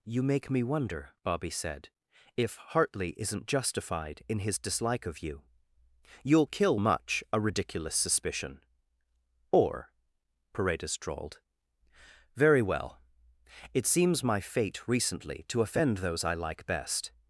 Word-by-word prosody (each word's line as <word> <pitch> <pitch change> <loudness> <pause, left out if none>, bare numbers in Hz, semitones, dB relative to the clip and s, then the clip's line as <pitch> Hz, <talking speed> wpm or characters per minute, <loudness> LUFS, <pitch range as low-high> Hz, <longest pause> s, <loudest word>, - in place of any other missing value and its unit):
"You 120 +4 -2
make 140 0 0
me 130 -2 +2
wonder," 120 - -3
Bobby - - -2
said, - - -6 0.5
"if 120 -2 0
Hartley 100 - -1
isn't - - -4
justified 80 -3 -2
in 110 -1 -1
his 100 -1 -1
dislike 115 +5 -1
of 85 -3 -8
you. 75 -4 -9 0.8
You'll 150 +2 +6
kill 200 - +2
much 105 +1 +1
a 110 - +3
ridiculous 105 0 -2
suspicion." 65 0 +1 0.9
"Or?" - - +3 0.6
Paredes - - -1
drawled. - - -9 0.9
"Very 145 -1 +7
well. 95 - -3 0.7
It - - +1
seems 175 -2 +5
my 115 -5 +1
fate 95 - -3
recently 120 -1 -1
to 115 - +2
offend 115 +1 +1
those 90 -2 -2
I 85 0 +1
like 80 -1 -7
best. - - -2
110 Hz, 130 wpm, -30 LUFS, 90-135 Hz, 0.9 s, Very